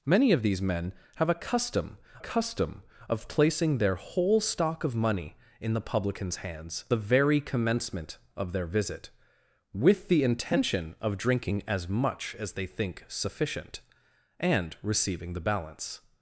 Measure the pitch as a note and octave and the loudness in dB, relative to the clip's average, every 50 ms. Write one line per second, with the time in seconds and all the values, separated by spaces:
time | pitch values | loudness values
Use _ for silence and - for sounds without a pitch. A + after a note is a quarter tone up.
0 | _ C3+ E3 A3 C#4 B3+ F#3 B2+ A2 G#2+ G2 F#2 F#2+ F#2+ F2+ E2+ E2+ F#2 - - | _ 4 4 6 6 6 4 6 4 2 2 2 2 0 0 0 -2 -6 -8 -10
1 | - _ - - D#3+ D#3+ E3+ - - - - A#3+ - - - G2 D#2+ - - - | -20 _ -4 -2 0 0 0 -2 -2 -2 -2 -2 -2 0 -2 -2 -2 -2 -12 -18
2 | - - - - - - - A#3 A3+ - - - F2+ D2 - - - - - - | -20 -20 -20 -16 -14 -2 -2 -2 -2 -2 -2 -2 -2 -2 -2 -14 -18 -20 -20 -20
3 | - - A2+ G#2+ - - - - D3+ D#3+ D#3+ - E3+ D#3 D3 A#2 G#2+ G2 F#2 F2+ | -4 -4 -4 -4 -4 -2 2 4 4 4 4 2 0 0 2 4 2 2 2 0
4 | - - - F#3 F3+ F#3+ G#3+ A3 G#3 - - - E3+ D#3 E3 - - C#3+ A#2 A2+ | -6 -4 -2 0 2 4 4 2 2 0 -2 0 -2 -2 -2 -2 -4 -2 0 2
5 | A2 A2+ G#2+ F#2 D#2+ D#2 - - - _ _ _ - A2 A2+ A2+ - - - A2 | 2 2 0 0 -4 -8 -14 -18 -20 _ _ _ -4 -2 -2 -2 -2 0 -2 0
6 | F#2+ G2+ G2 - G2+ F#2 - - - F#2 D#2+ D#2 D#2+ E2+ - - - _ B2 A2+ | 0 0 -2 -2 -4 -6 -6 -6 -8 -10 -10 -10 -10 -10 -10 -12 -2 _ 0 0
7 | G#2 G2+ B2 C3+ C#3+ D3 D3+ D3 D3 - - A#2+ A#2 A2+ A2+ A#2+ - - - F2+ | 2 4 4 6 6 6 4 2 0 0 0 0 2 2 2 0 -2 -4 -6 -6
8 | D#2 - - - _ _ _ - G2 F2+ F2 F#2+ F2 E2 F2+ G#2+ G2+ - E2 D#2+ | -6 -8 -14 -18 _ _ _ -6 -4 -2 -2 -4 -4 0 0 0 0 0 -6 -10
9 | - - _ _ _ _ _ _ _ _ _ _ _ _ - F#2+ A#2 F3 G#3 - | -12 -18 _ _ _ _ _ _ _ _ _ _ _ _ -4 4 6 6 4 4
10 | - - - D#3 C3+ A#2+ A#2+ A#2 - - E3+ C#4 B3+ - - F#2 E2 D#2+ - _ | 2 2 4 4 4 4 2 0 0 0 2 2 2 2 -2 -2 -4 -6 -10 _
11 | - A2 G2+ F#2+ - B2 B2+ B2 - - G2+ G2+ - - G#2 F#2+ F2 F2 G2 A2+ | -2 -2 -2 0 2 2 2 2 0 -2 -2 -2 -2 -2 -4 -4 -2 -2 0 0
12 | C3+ B2 - - - - - - A2 G2 - G2+ F#2+ F2+ - - G#2+ F#2 E2 - | 0 0 -2 -4 -10 -10 -8 -8 -8 -8 -6 -6 -8 -6 -2 -4 -4 -4 -4 -10
13 | - - - - - G2+ - - D#3 - - - - - - - _ _ _ _ | -14 -12 -8 -6 -6 -6 -2 -2 -4 -2 -2 -8 -10 -10 -16 -18 _ _ _ _
14 | _ _ _ _ _ _ _ _ - F3+ D#3+ G#2 E2+ D#2+ D2+ - - G#2 G#2+ - | _ _ _ _ _ _ _ _ 0 2 2 0 0 -4 -10 -6 -4 -2 0 0
15 | - G#2 F#2 E2 E2+ F2 F2 F2 E2 G#2 G#2 F#2+ D#2+ D#2 D#2 - - - - - | 0 -2 -4 -4 -6 -8 -8 -2 -2 0 -2 -2 -4 -8 -12 -12 -12 -12 -12 -16
16 | _ _ _ _ | _ _ _ _